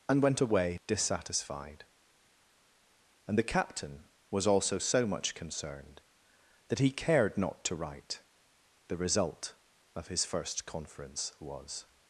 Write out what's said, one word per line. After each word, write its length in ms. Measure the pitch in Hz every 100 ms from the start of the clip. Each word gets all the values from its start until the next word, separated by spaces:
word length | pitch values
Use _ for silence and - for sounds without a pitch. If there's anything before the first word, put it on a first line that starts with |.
| -
And 120 | 139
went 200 | 139 127
away 380 | 123 101 90 87 -
dissatisfied. 960 | 107 - 90 - - - 71 73 78 - _ _ _ _ _ _ _ _ _ _ _ _ _ -
And 120 | 107
the 60 |
Captain 640 | 113 190 - - 73 71 - _ _
was 160 | 98 98
also 320 | 98 - 95
so 260 | - 131
much 300 | 117 95 -
concerned, 680 | - 82 - 76 69 71 - _ _ _ _ _ _ _
that 100 | 120
he 120 | 135
cared 460 | - - 156 101 98
not 280 | 90 -
to 100 | -
write 500 | 82 80 71 _ - _ _ _ _ _ _ -
the 100 | 87
result 560 | 90 95 85 - - - _ _ _ 87
of 120 | -
his 180 | 90 -
first 400 | 90 73 - -
conference 680 | 85 73 - 69 71 - -
was. 460 | 73 67 69 - - _